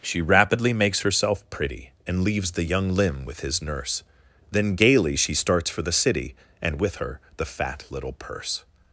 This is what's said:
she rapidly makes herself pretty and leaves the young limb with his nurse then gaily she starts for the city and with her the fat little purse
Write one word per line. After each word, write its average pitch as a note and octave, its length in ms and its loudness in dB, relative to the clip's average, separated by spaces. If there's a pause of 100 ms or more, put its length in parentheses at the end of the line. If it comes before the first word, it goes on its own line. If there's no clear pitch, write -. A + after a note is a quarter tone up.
she - 200 -2
rapidly G#2 520 6
makes G#2 280 2
herself G#2 480 0
pretty C2 420 -6 (160)
and F2+ 160 0
leaves G2 300 0
the F2 100 -2
young F#2 300 0
limb D#2 340 0
with C2+ 160 -12
his C#2+ 200 -4
nurse D2 440 -6 (460)
then G2+ 260 0
gaily G#2+ 400 6
she - 180 0
starts F2 340 0
for - 140 -6
the E2+ 100 -2
city D2 420 0 (260)
and D2+ 200 -4
with G2+ 160 -2
her C2 220 -8 (180)
the - 80 -4
fat - 460 -8
little C2 220 -8
purse - 500 -10 (300)